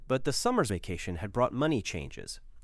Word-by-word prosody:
But 130 0 +1
the 145 - 0
summers 225 - +3
vacation 90 -2 -4
had 100 +4 -7
brought 125 +1 +3
money 145 -1 +2
changes. 75 -7 -7
120 Hz, 180 wpm, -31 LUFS, 90-145 Hz, -, summers